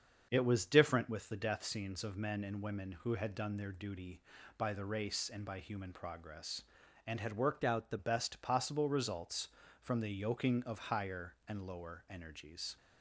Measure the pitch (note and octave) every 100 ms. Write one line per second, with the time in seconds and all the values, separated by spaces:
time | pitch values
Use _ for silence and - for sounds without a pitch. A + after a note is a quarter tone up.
0 | _ - _ B2+ B2 A#2 - D3 C#3+ B2
1 | A#2 G#2+ - G#2 A2 G2+ - A2 G2 F#2+
2 | G#2+ F#2+ G#2+ G#2 G2+ G2+ G#2 G2+ F#2+ F#2
3 | A#2+ A2 G#2+ G2 G#2+ G2+ G2+ F#2 G#2 F#2+
4 | F2+ F#2 - - - - A2 G#2 G2 G#2+
5 | G#2 - - G#2+ G2+ F#2+ - G#2 F#2+ F2
6 | F2 E2+ D#2+ D#2 - - - - - -
7 | - A2+ A2 G#2 C3+ D3 C3 A2+ - A2
8 | A#2 A#2 - - - B2+ - D3 D3 C#3
9 | A2+ F2 E2+ - - - - - - A#2+
10 | G#2+ G2+ G#2+ A#2+ C3 B2 A#2+ A2 - A2
11 | G2 F#2 E2+ - - G#2 F#2+ F2+ E2+ E2+
12 | - F#2+ D#2+ D#2 D2 E2 - - - -